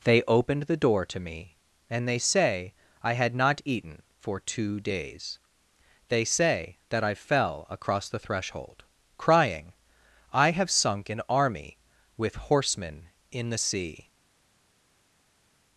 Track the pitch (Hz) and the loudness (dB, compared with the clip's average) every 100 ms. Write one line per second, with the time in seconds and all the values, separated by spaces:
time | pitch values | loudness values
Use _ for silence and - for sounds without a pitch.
0 | - 117 - 117 123 143 147 160 143 104 | 6 4 6 4 4 -2 -2 2 4 2
1 | 87 98 85 82 92 _ _ _ _ 117 | -2 -8 -10 -12 -16 _ _ _ _ -4
2 | 120 123 - 196 151 95 95 _ _ _ | -2 -2 2 2 2 0 -8 _ _ _
3 | 113 120 120 123 131 143 - 117 82 76 | -4 0 0 2 0 0 -2 -4 -6 -18
4 | _ _ - 95 - - 104 104 101 95 | _ _ -6 -6 -6 -4 -4 -4 -4 -4
5 | 71 - - - _ _ _ _ _ _ | -6 -12 -14 -14 _ _ _ _ _ _
6 | _ 117 113 - 165 107 82 - _ 113 | _ 0 0 2 2 0 -4 -16 _ -2
7 | 107 101 - 143 101 73 82 - - 101 | 0 -4 0 2 2 -2 -10 -8 -2 -2
8 | - 110 - 98 - 80 65 - _ _ | -2 -10 -4 -6 -4 -10 -12 -18 _ _
9 | _ - - 165 135 80 82 _ _ _ | _ -2 4 6 4 -2 -12 _ _ _
10 | _ _ _ 123 151 170 185 - 131 101 | _ _ _ 2 2 2 0 2 2 -2
11 | 101 110 - 127 139 87 71 - _ _ | -6 -8 0 2 2 0 -12 -20 _ _
12 | _ - 110 - - 143 - - 85 73 | _ -4 -4 -4 2 2 2 -4 -6 -10
13 | 82 _ _ 127 117 113 - 101 85 - | -20 _ _ -8 -4 -2 -2 -2 -6 -10
14 | - _ _ _ _ _ _ _ _ _ | -20 _ _ _ _ _ _ _ _ _
15 | _ _ _ _ _ _ _ | _ _ _ _ _ _ _